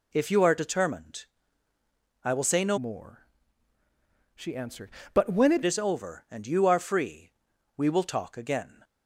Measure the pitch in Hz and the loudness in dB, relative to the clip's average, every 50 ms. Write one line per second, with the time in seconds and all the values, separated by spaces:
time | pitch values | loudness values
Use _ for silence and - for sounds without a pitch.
0 | _ _ _ 151 147 - 196 208 185 170 160 156 151 - - 185 190 165 113 82 | _ _ _ -4 -2 2 4 4 6 6 4 2 -2 -4 0 0 0 0 -2 -8
1 | 78 78 - - - _ _ _ _ _ _ _ _ _ _ _ _ _ _ _ | -12 -16 -18 -18 -18 _ _ _ _ _ _ _ _ _ _ _ _ _ _ _
2 | _ _ _ _ _ 127 131 131 - - - 175 190 196 202 143 120 117 107 85 | _ _ _ _ _ -2 -2 0 0 0 0 0 2 0 -2 -2 -2 -6 -10 -10
3 | 101 98 113 _ _ _ _ _ _ _ _ _ _ _ _ _ _ _ _ _ | -14 -20 -20 _ _ _ _ _ _ _ _ _ _ _ _ _ _ _ _ _
4 | _ _ _ _ _ _ _ - - 175 - 127 127 117 - - 104 - - - | _ _ _ _ _ _ _ -10 -10 -8 -6 -6 -8 -8 -12 -14 -18 -18 -18 -20
5 | - - _ 196 202 - 180 196 254 285 330 339 262 175 - 214 208 202 175 123 | -20 2 _ 2 2 2 2 4 4 4 4 2 0 -2 -2 0 -2 -2 -2 -2
6 | 98 87 78 - _ _ 117 113 107 120 160 190 196 185 180 175 - - 196 185 | -6 -12 -14 -16 _ _ -14 -12 -6 -2 0 2 4 4 4 4 2 -2 -2 -2
7 | 143 95 76 78 82 _ _ _ _ _ _ _ _ _ _ - 143 151 156 185 | -2 -2 -8 -16 -20 _ _ _ _ _ _ _ _ _ _ 0 0 2 2 2
8 | 180 - - 117 90 - - 123 120 131 143 123 - - - _ _ _ _ _ | -2 0 -4 -6 -6 -6 -12 -12 -6 -4 -4 -4 -4 -8 -20 _ _ _ _ _
9 | _ | _